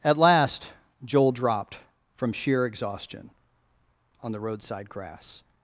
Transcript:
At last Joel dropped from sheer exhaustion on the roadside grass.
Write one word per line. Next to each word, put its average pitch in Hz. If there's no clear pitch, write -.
At 151
last 160
Joel 135
dropped 120
from 120
sheer 127
exhaustion 107
on 117
the 107
roadside 104
grass. -